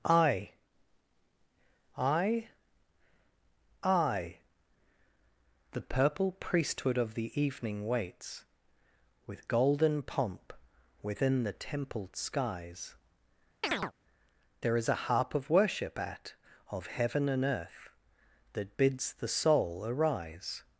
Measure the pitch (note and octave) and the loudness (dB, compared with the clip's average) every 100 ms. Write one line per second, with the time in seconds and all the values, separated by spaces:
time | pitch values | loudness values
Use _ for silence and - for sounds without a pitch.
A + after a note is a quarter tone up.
0 | - E3+ D#3+ G2 G2 _ _ _ _ _ | 4 6 6 2 -4 _ _ _ _ _
1 | _ _ _ _ _ _ _ _ _ - | _ _ _ _ _ _ _ _ _ -2
2 | C3 D#3+ G3 A3+ A3 _ _ _ _ _ | 0 2 2 -2 -4 _ _ _ _ _
3 | _ _ _ _ _ _ _ _ F#3 F#3 | _ _ _ _ _ _ _ _ 2 4
4 | D3 G2+ E2+ - _ _ _ _ _ _ | 4 0 -4 -10 _ _ _ _ _ _
5 | _ _ _ _ _ _ _ B2 - C3 | _ _ _ _ _ _ _ -8 -2 2
6 | C#3+ - F#3+ F3+ - F3 D3 - C3 B2 | 2 2 -2 -2 0 0 0 -2 0 0
7 | A2+ A2 A2+ C#3+ C#3+ - A2+ G#2 G#2 B2 | 0 -2 -4 0 -2 -2 -6 -4 -2 -2
8 | F2+ - - - - _ _ _ _ _ | -2 -8 -14 -14 -18 _ _ _ _ _
9 | _ _ - G2 - A#2 C3+ C#3+ D#3 D3+ | _ _ -12 -12 0 4 4 4 4 2
10 | C#3 - A2+ F2 _ - - _ _ _ | -2 -2 -2 -4 _ -20 -20 _ _ _
11 | G#2 G#2 C3+ C3 A2 - - C#3+ C3+ A2+ | -6 0 2 2 0 -4 -6 -6 -4 -6
12 | F#2+ - - C#3+ B2 F2+ E2+ F2 - - | -8 -8 -6 -2 -2 -4 -8 -12 -16 -18
13 | _ _ _ _ _ _ A4 B3+ D#3+ _ | _ _ _ _ _ _ -4 -2 -4 _
14 | _ _ _ _ _ _ A#2+ A#2 A#2 A#2 | _ _ _ _ _ _ 0 2 2 -2
15 | - A#2+ C3 C#3+ - E3+ G#3 - F#2+ - | 2 2 2 -4 4 4 4 -2 -6 -4
16 | F#2 - - - - - - G2 - - | -8 -8 -16 -20 -20 -20 -8 -8 -6 -2
17 | A#2+ D3 C#3+ C3 C3+ A2 E2 - - _ | 0 0 0 0 0 -2 -6 -16 -20 _
18 | _ _ _ _ _ - G2+ - C3+ C3 | _ _ _ _ _ -8 -8 2 2 2
19 | - - A#2 - D#3+ D3 F2 F2 A2 C3 | -8 -6 -6 0 4 4 2 -4 -4 0
20 | D#3 A2 E2 E2 - - _ | 0 0 -6 -10 -12 -14 _